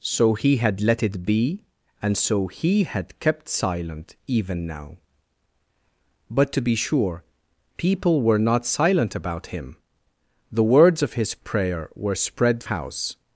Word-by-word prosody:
So 110 0 +3
he 140 +6 +2
had 110 -4 0
let 115 +2 +2
it 95 -4 -3
be, 120 - 0 0.4
and 105 -1 0
so 100 -4 +1
he 185 - +1
had - - -7
kept 155 -1 -1
silent 85 -3 -4
even 95 -9 -2
now. 75 0 -11 1.3
But, 140 +5 +1
to 135 - 0
be 120 -1 +1
sure, 110 - -1 0.5
people 175 -5 +1
were 110 -2 +4
not 115 +2 +2
silent 165 - +2
about 85 -2 -6
him; - - -10 0.7
the 110 0 +2
words 155 +8 +7
of 140 - -2
his 110 -4 -2
prayer 90 -6 -4
were 100 -1 -3
spread 120 +4 +1
house. - - -5
115 Hz, 145 wpm, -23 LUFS, 95-140 Hz, 1.3 s, words